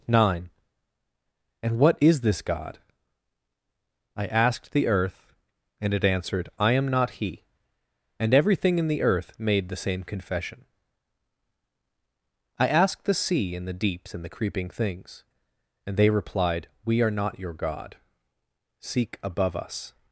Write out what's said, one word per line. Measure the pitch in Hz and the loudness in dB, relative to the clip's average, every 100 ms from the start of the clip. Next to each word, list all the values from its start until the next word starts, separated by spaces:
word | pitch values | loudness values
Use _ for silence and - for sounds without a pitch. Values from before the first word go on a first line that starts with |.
| - | 4
Nine, | 117 104 87 90 _ _ _ _ _ _ _ _ _ _ _ | 4 4 2 -8 _ _ _ _ _ _ _ _ _ _ _
And | 117 117 | -4 4
what | 147 - | 4 6
is | 151 156 | 4 6
this | 113 98 | 2 0
God? | - 82 - - _ _ _ _ _ _ _ _ _ _ _ _ _ | -2 -6 -6 -14 _ _ _ _ _ _ _ _ _ _ _ _ _
I | 104 | -6
asked | 104 113 117 - - | -2 2 2 0 -2
the | 147 117 | 0 2
earth, | 98 92 - _ _ _ _ _ _ | 2 0 -6 _ _ _ _ _ _
and | 104 | -2
it | 98 | 2
answered, | 98 92 - 95 - _ | 2 0 -2 -4 -4 _
"I | 107 | 2
am | 131 135 | 2 0
not | 127 123 - | 0 -2 -2
he"; | 101 - _ _ _ _ _ _ _ _ | -6 -6 _ _ _ _ _ _ _ _
and | 113 | 2
everything | 131 170 190 185 175 | 4 4 2 2 0
in | 160 | -2
the | 151 | 0
earth | 123 90 - - | 0 0 -4 -6
made | 107 101 92 | 0 0 -2
the | |
same | 95 - 92 | -6 -4 -6
confession. | 90 98 - 90 - - _ _ _ _ _ _ _ _ _ _ _ _ _ _ _ _ _ _ _ - | -6 -10 -6 -6 -6 -14 _ _ _ _ _ _ _ _ _ _ _ _ _ _ _ _ _ _ _ -2
I | - | 0
asked | 151 185 - | 2 0 0
the | - | -2
sea | 190 - - 95 | -2 0 -2 -2
and | 90 90 | -4 -6
the | 92 | -2
deeps | 104 87 - | -2 -2 -10
and | 87 | -10
the | 85 | -10
creeping | - 104 95 90 | -4 -4 -4 -6
things, | - 107 87 - - _ _ _ _ _ _ | -4 -4 -4 -14 -20 _ _ _ _ _ _
and | - 98 | -6 2
they | 104 | 4
replied, | 107 - 98 87 85 - _ | 4 -2 -2 0 -2 -8 _
"We | 113 113 | -2 0
are | 113 | 0
not | 104 101 - | 0 -4 -4
your | 90 | -10
God; | 80 80 76 - - _ _ _ _ _ _ _ _ | -6 -6 -6 -12 -16 _ _ _ _ _ _ _ _
seek | - 127 117 - | -6 -4 -4 -6
above | 98 87 92 87 | -8 -2 -2 -2
us." | - - - _ _ | -10 -12 -14 _ _